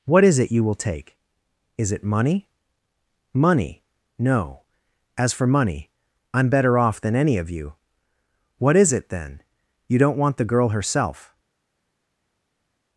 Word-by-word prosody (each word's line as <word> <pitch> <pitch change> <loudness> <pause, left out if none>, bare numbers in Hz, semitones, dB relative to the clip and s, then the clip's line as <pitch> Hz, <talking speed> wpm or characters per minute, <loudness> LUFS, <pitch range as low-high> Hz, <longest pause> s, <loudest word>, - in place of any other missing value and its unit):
'What 180 +7 +6
is 185 -9 +6
it 120 - 0
you 115 0 +2
will 105 -1 -1
take? 75 -8 -8 0.6
Is 110 -3 -2
it 105 - -6
money?' 130 - -1 0.9
'Money; 155 +2 +1 0.3
no. 115 - -2 0.6
As 125 -2 0
for 130 - -2
money, 110 - 0 0.4
I'm 130 0 +2
better 130 -3 +3
off 115 -7 +1
than 110 +4 -3
any 140 -2 +2
of 85 -1 -7
you.' 75 -3 -11 0.8
'What 140 +6 +2
is 195 -6 +6
it, 115 - -4
then? 75 -6 -11 0.5
You 125 - +1
don't 140 +1 +3
want 145 -2 0
the 125 - -1
girl 120 +2 +1
herself?' 105 -3 -3
120 Hz, 145 wpm, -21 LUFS, 105-140 Hz, 0.9 s, What